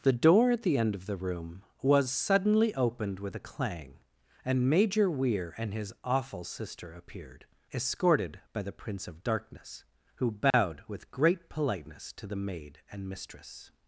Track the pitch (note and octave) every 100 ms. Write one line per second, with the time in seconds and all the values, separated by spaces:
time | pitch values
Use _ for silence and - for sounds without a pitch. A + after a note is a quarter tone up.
0 | C#3 B2 D#3 G3 B3 A#3+ G3+ C3+ A2+ G2
1 | F#2 F#2+ F#2 F2 E2+ F2+ - _ C3+ C#3+
2 | C3 - - G3 G3 G#3+ A3 C3+ B2 -
3 | G2+ F#2+ G2 G2+ - - B2 E2+ C#2 C#2
4 | _ _ _ _ C3 C3 B2+ E3 G#3+ G#3+
5 | G3 C#3+ C3 G2+ E2+ - A2 G#2+ G#2 -
6 | B2 C3 B2 F#2 E2+ - G#2 - F2 E2+
7 | - F#2+ C#2+ - - _ _ B2+ - -
8 | F3+ C#3+ F2 D2 _ G#2+ G2 - - G2
9 | - E2 A#2+ A2 - E2+ - - _ _
10 | _ _ B2 G#2 C#3 B2+ F#2 D#2 - G2+
11 | - - D#3+ F#3 _ D#3 C#3+ F#2+ D2+ D2+
12 | - - G2 G2 G2 F2 D2 C#2+ _ G#2
13 | F#2+ F#2+ - D#2+ - - - _